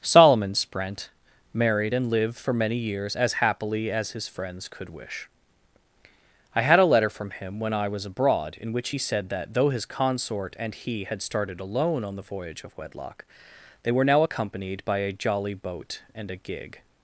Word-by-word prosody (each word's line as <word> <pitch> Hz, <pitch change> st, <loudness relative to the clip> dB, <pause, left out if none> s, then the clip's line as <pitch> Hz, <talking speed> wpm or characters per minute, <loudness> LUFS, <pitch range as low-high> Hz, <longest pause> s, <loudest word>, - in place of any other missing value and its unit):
Solomon 115 Hz, -12 st, +9 dB
Sprent 95 Hz, 0 st, -2 dB, 0.4 s
married 110 Hz, -1 st, +2 dB
and 125 Hz, -1 st, 0 dB
lived 115 Hz, +1 st, +1 dB
for 130 Hz, -, -2 dB
many 115 Hz, 0 st, 0 dB
years 100 Hz, -3 st, -4 dB
as 125 Hz, -2 st, +1 dB
happily 110 Hz, +1 st, 0 dB
as 110 Hz, -2 st, -2 dB
his 110 Hz, -2 st, -6 dB
friends 90 Hz, 0 st, -9 dB
could -, -, -12 dB
wish. -, -, -10 dB, 1.3 s
I -, -, +4 dB
had 165 Hz, +6 st, +8 dB
a 190 Hz, -, +9 dB
letter 110 Hz, -9 st, +5 dB
from 105 Hz, -2 st, -10 dB
him 100 Hz, +3 st, -9 dB
when 110 Hz, -1 st, -2 dB
I 105 Hz, -1 st, -1 dB
was 105 Hz, 0 st, -5 dB
abroad, 130 Hz, +8 st, +1 dB
in 115 Hz, 0 st, -6 dB
which 120 Hz, +3 st, -3 dB
he 140 Hz, -, -4 dB
said 105 Hz, -7 st, -2 dB
that -, -, -6 dB
though 135 Hz, +3 st, +4 dB
his 120 Hz, -6 st, -3 dB
consort 120 Hz, -7 st, -2 dB
and 115 Hz, -2 st, -5 dB
he 110 Hz, -5 st, -6 dB
had 105 Hz, 0 st, -6 dB
started 100 Hz, -5 st, -3 dB
alone 125 Hz, -, -1 dB
on 100 Hz, -1 st, -7 dB
the 95 Hz, -, -10 dB
voyage 90 Hz, -5 st, -10 dB
of -, -, -17 dB
wedlock, -, -, -12 dB, 0.6 s
they 120 Hz, -, 0 dB
were 130 Hz, +2 st, +3 dB
now 145 Hz, +2 st, +6 dB
accompanied 95 Hz, -9 st, -3 dB
by 100 Hz, -2 st, -1 dB
a 100 Hz, 0 st, -2 dB
jolly 100 Hz, -1 st, -2 dB
boat 90 Hz, -2 st, -9 dB
and 110 Hz, -3 st, -10 dB
a 95 Hz, -, -7 dB
gig. -, -, -11 dB
110 Hz, 190 wpm, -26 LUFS, 100-120 Hz, 1.3 s, Solomon